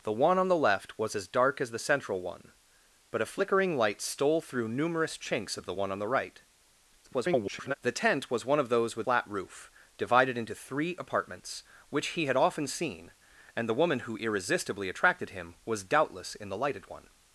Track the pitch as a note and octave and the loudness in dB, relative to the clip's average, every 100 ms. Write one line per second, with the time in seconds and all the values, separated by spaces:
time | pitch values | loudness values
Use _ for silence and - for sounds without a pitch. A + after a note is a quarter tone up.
0 | - G#2+ D#3 F#3 F#3 F3 B2 G2 - - | -2 2 4 4 4 4 4 2 -2 -4
1 | G#2+ G#2+ F2+ B2+ C3 C3+ C3 A2+ - C#3+ | -4 -4 -2 4 4 2 -6 -4 0 0
2 | - F#2+ F2 E2+ - _ _ _ _ _ | 0 -4 -4 -10 -18 _ _ _ _ _
3 | _ A2 A2 - G3 F#3+ F#3+ C#3+ G#2+ G2+ | _ -4 -2 -2 2 4 4 4 2 2
4 | - - C#3 D#3+ - B2+ A2 B2 E3 E3 | -6 0 2 2 0 -4 -2 0 0 0
5 | D#3+ - - D3 F#2 - F#2+ F2+ G2 G2 | -2 -4 -4 -4 -2 -8 -6 -2 -2 -2
6 | G#2 B2+ F#2 - _ _ _ _ _ _ | 0 0 -2 -12 _ _ _ _ _ _
7 | - C3 B2 C3 G2 - B2+ C3+ B2 - | -4 -2 2 0 0 -6 -6 -2 -2 2
8 | A3+ D#3 - A#2 A2+ D3 A#2+ A#2+ A#2 A#2 | 2 2 0 -4 2 2 4 2 2 -2
9 | G#2+ A#2+ - G2+ F2 - - - - - | 0 0 0 -6 -6 -14 -20 -20 -20 -8
10 | G2+ A#2+ C3 A#2+ A2 G#2 - C3+ E3 F3 | 4 6 6 0 -6 -8 -6 -4 -4 -4
11 | B2+ G#2+ G2 F2+ - - - - - C#3+ | -2 -2 -2 -12 -12 -12 -14 -20 -4 -4
12 | - - C#3+ B2+ E3+ - C#3 - D#3+ E2+ | -2 -2 2 4 4 2 -4 -4 -6 -6
13 | F2 _ _ - - - A#2 A2+ F3 D3 | -16 _ _ -20 -8 -4 0 2 2 2
14 | - A2 A2+ G#2 F#2 E3+ - G2+ F#2+ - | -2 -4 0 0 0 -2 -2 -4 -6 2
15 | F3+ E3+ G#2 F#2+ E2+ - - A2 F#2+ D3 | 2 2 -8 -10 -12 -12 -6 -4 2 4
16 | D#3 F#2 F2 - G2+ F#2+ C#3+ G#2 - D2+ | 4 -2 -12 -12 -8 -4 -4 -4 -12 -18
17 | - _ _ | -18 _ _